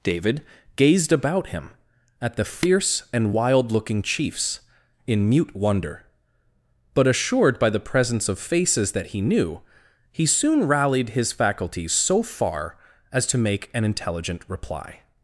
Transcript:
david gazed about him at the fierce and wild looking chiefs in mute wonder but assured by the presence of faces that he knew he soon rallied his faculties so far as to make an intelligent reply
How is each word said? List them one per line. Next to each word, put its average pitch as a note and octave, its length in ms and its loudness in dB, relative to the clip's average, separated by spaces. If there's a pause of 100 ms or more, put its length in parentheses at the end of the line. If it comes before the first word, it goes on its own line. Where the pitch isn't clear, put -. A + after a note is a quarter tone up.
david G2 400 -2 (320)
gazed D#3+ 360 4
about D#3+ 360 0
him - 260 -10 (480)
at A#2 160 -4
the G#2+ 80 0
fierce - 580 0 (100)
and A2 220 0
wild A#2+ 380 2
looking G#2+ 320 0
chiefs - 580 -4 (460)
in G#2+ 220 2
mute D3 260 2
wonder F#2+ 500 -2 (920)
but C3 120 4
assured C#3 540 2
by A#2 80 4
the G#2 100 0
presence A#2 480 0
of G2 140 -4
faces E3+ 500 0
that F#2+ 160 -4
he G2+ 140 -6
knew G#2 400 0 (500)
he D#3+ 160 -2
soon D4 400 2
rallied C3+ 440 2
his A#2 200 -2
faculties F#2 600 -2
so A3 320 2
far E2 520 -4 (360)
as B2+ 120 0
to - 120 -2
make G#2 360 -2
an A2+ 120 -2
intelligent F2 640 -4
reply - 540 -10 (220)